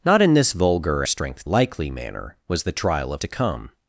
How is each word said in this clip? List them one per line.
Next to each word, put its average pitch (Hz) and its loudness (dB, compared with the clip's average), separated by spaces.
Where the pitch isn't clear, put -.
Not 202 4
in 180 6
this 147 4
vulgar 87 2
strength 69 -6
likely 110 0
manner 53 -10
was 87 -2
the 87 -4
trial 73 -2
of 73 -8
to - -6
come. 67 -4